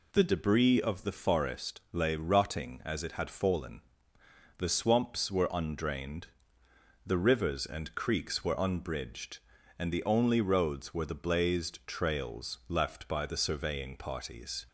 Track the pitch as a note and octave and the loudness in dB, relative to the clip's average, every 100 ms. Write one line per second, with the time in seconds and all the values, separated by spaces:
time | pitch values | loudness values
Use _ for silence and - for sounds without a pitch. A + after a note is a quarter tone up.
0 | _ G#3 F#3 F2+ G2+ A2 B2+ B2 A2+ F#2 | _ 2 4 2 4 6 6 6 2 -2
1 | G2+ - - E2 C#2 B1 - - _ E2+ | -6 -2 2 2 2 -4 -10 -12 _ 0
2 | D#2+ D#2 E2 G2+ G2 - B1+ B1+ - D2+ | 0 0 4 4 4 -4 -8 -10 -8 -6
3 | D#2+ - E2 - G2 F2 A#1+ A1 _ _ | -6 -4 -6 0 0 0 -4 -14 _ _
4 | _ _ - - - - F2 - A2+ A#2 | _ _ -20 -20 -20 -6 -2 0 4 4
5 | A#2+ - - F#2+ F2+ F2 D#2 D2 D#2 C#2 | 4 -6 -2 0 2 0 -2 -2 -4 -4
6 | C2+ D#2+ - _ _ _ _ _ _ _ | -6 -10 -12 _ _ _ _ _ _ _
7 | G2 F2+ G2+ B2+ F2+ C#2 - C#2+ D#2 - | -2 2 4 4 2 -2 -6 -8 -8 -6
8 | - G#2 - - F2+ D2+ F#2+ F2+ F2 D#2 | -2 -2 -2 -4 -2 0 0 -2 -2 -4
9 | A#1+ - - - _ - _ - E2+ E2+ | -6 -10 -14 -16 _ -20 _ -6 -2 0
10 | - A2 A#2+ A#2 F#2+ F#2+ E2 C#2+ - E2 | 2 4 4 4 4 4 2 -2 -6 -4
11 | D2+ D2 F2 F2 F2 F2 E2 - - - | -4 -2 0 2 4 2 -2 -10 -12 -2
12 | E2 D2+ B1+ A1+ - - - E2 D2 - | 0 0 -4 -8 -10 -12 -2 0 0 -2
13 | - D2+ D2 E2 - D2 D#2+ C#2+ C2 C2+ | -6 -4 -2 -2 -2 -2 -2 -4 -6 -8
14 | - C2 - A#1+ - - - | -8 -8 -8 -14 -10 -12 -10